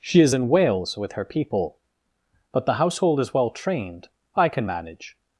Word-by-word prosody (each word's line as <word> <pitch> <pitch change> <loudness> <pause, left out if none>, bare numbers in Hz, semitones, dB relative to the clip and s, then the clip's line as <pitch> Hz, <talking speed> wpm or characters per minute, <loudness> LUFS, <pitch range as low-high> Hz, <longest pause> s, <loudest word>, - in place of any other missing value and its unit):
"She 175 - +5
is 150 -5 +7
in 130 -2 +1
Wales 145 - +3
with 100 -1 -6
her 100 - -6
people. 150 +8 -3 0.8
But - - -1
the - - +2
household 170 -1 +2
is 130 - -2
well 125 -4 +2
trained. 100 - -6 0.3
I - - +5
can - - -4
manage." 85 -1 -9
130 Hz, 180 wpm, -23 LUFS, -, 0.8 s, is